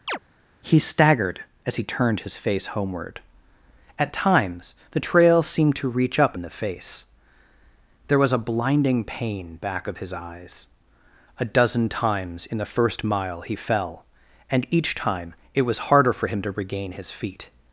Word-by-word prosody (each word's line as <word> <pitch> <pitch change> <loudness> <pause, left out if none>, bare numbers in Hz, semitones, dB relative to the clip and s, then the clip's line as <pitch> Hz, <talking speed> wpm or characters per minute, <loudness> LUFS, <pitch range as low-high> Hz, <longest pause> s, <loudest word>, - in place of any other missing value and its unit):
He 160 - +6
staggered 150 - +4 0.2
as - - -2
he - - -1
turned 115 -6 0
his - - -6
face 95 -2 -2
homeward. 95 -5 -6 0.8
At - - 0
times 90 -1 +1 0.2
the - - -1
trail 170 -1 +6
seemed 150 -2 +3
to 135 - -1
reach 125 +3 0
up 140 -8 +4
in 90 - -7
the 85 - -11
face. - - -5 1.0
There 140 -1 +4
was 140 -2 +4
a 130 - +4
blinding 120 +2 +1
pain 95 -8 -7
back - - -6
of - - -6
his 95 -1 -9
eyes. 85 0 -9 0.7
A 125 - -1
dozen 120 0 +3
times 95 -7 -2
in 115 - -5
the 105 - -3
first 120 0 0
mile 95 -5 -2
he - - -6
fell, - - -3 0.5
and 130 -1 +1
each 170 -2 +2
time 90 -7 -4 0.2
it 135 - +4
was 115 -3 +1
harder 140 -4 +6
for - - -3
him 100 -4 -4
to 105 - -3
regain 100 -1 -6
his 95 -2 -7
feet. - - -9
115 Hz, 165 wpm, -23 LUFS, 95-130 Hz, 1.0 s, He